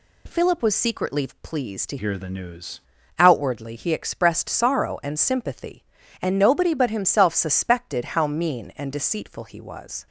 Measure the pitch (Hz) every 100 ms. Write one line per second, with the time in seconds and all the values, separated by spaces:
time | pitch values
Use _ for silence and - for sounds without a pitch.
0 | _ _ - - 349 349 220 208 233 214
1 | - 147 135 _ - 156 120 95 - 139
2 | 107 98 92 95 90 85 - - _ _
3 | _ - 180 147 139 117 117 117 170 160
4 | - - 175 165 - - 247 269 110 95
5 | 143 151 - 254 147 - 92 - _ _
6 | - - 185 196 202 285 359 269 240 214
7 | 196 - 180 - 156 - - 240 _ 127
8 | 117 165 151 151 170 123 92 - 139 143
9 | - 214 - - 113 101 101 104 - -
10 | -